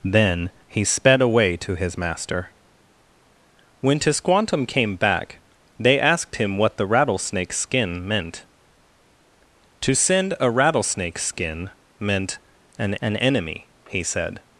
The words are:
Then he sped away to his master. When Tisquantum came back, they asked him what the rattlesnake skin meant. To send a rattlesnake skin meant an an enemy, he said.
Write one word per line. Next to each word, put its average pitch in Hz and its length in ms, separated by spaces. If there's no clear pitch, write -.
Then 92 480
he 107 160
sped 131 380
away 110 360
to - 180
his 87 220
master. 87 540
When 139 180
Tisquantum 175 680
came 107 280
back, 92 440
they 127 200
asked 160 360
him 101 220
what 104 200
the 104 100
rattlesnake 104 680
skin 90 540
meant. 95 380
To 135 120
send 190 460
a 127 100
rattlesnake 117 680
skin 85 520
meant 98 400
an 101 240
an 107 160
enemy, 104 520
he 92 140
said. 87 380